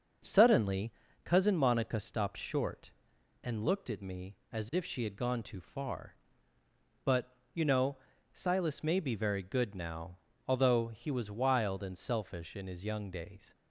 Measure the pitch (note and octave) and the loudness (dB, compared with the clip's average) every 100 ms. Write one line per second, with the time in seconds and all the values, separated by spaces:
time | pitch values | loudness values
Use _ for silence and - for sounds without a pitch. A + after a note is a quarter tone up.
0 | _ _ - - A#3+ F3 G2+ F#2+ A2 _ | _ _ 2 6 8 6 4 0 -4 _
1 | _ _ - F3+ F#3+ F3+ C3+ A#2 A2+ G#2+ | _ _ 2 2 4 4 4 2 0 -4
2 | - A#2 G2+ - - D3 G#2 - - _ | -2 -2 -2 -4 -4 -2 -2 -6 -18 _
3 | _ _ _ _ B2 A2+ A#2 G3 - G2+ | _ _ _ _ -6 -2 -2 -2 -4 -8
4 | G2 F#2 F#2 - _ A2+ G#2+ F3+ - - | -6 -8 -10 -14 _ -6 -2 -4 -4 -4
5 | A2 G2 B2 B2 - F#2 - - C3+ F2+ | -6 -4 -4 -4 -6 -10 -10 -8 -6 -6
6 | - _ _ _ _ _ _ _ _ _ | -10 _ _ _ _ _ _ _ _ _
7 | - B2+ - _ _ E3+ D3+ C3 C3 C#3+ | 0 0 0 _ _ -2 4 4 4 -2
8 | _ _ _ - F#3 F#3 E3+ - D#3 F#3 | _ _ _ -4 0 2 0 0 0 0
9 | D3 G#2+ G#2+ G2 F#2 C3 A2+ G2 E2+ E2 | 0 0 0 0 0 0 0 -2 -4 -4
10 | E2+ F2 _ _ - B2+ B2+ A#2+ A2+ A2 | -8 -12 _ _ -2 4 4 4 0 -6
11 | D#3 C3+ G#2 G#2 C3 B2+ G#2+ F#2+ F#2+ F#2 | -4 -4 -4 -2 2 2 2 -2 -6 -6
12 | - A#2 G2+ F2 E2 G2+ F#2+ F2 G2+ G#2+ | -2 -2 -2 -8 -8 -8 -8 -6 -4 -4
13 | G2+ F2 E2+ F#2+ - _ _ | -4 -8 -10 -14 -20 _ _